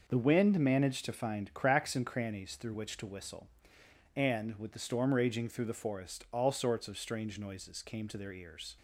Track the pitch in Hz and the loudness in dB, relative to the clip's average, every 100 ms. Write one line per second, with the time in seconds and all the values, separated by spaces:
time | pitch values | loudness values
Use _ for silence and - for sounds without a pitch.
0 | _ 127 120 165 202 190 135 135 139 131 | _ 2 6 8 8 6 6 6 4 2
1 | - - 113 107 98 - 135 143 - 135 | -6 -4 -4 -2 -6 2 4 4 4 -2
2 | 120 127 113 104 95 - 117 107 107 - | 0 -2 -2 -4 -8 -8 -6 -4 -6 -6
3 | 104 98 - - - - - - - - | -8 -8 -10 -12 -16 -20 -20 -20 -20 -20
4 | - - 139 117 107 104 110 110 - 120 | -8 0 2 2 -2 -6 -8 -8 -2 2
5 | 131 131 123 117 117 - 113 110 110 98 | 4 4 4 2 -4 -4 -4 -2 -4 -4
6 | 92 - - 120 131 - 127 113 - 98 | -8 -14 -6 0 2 2 0 0 -4 -10
7 | - 113 110 98 101 95 90 82 - 110 | -6 -4 -4 -6 -8 -8 -10 -12 -8 -8
8 | 104 104 98 92 87 80 - - | -6 -6 -8 -10 -14 -12 -14 -12